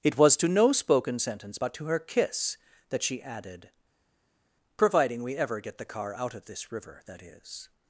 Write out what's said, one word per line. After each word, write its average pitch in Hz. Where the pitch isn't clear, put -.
It 147
was 147
to 175
no 208
spoken 127
sentence 104
but 127
to 151
her 160
kiss -
that 131
she 127
added, 104
"Providing 143
we 131
ever 117
get 104
the 113
car 104
out 120
of 104
this -
river, 98
that 92
is!" -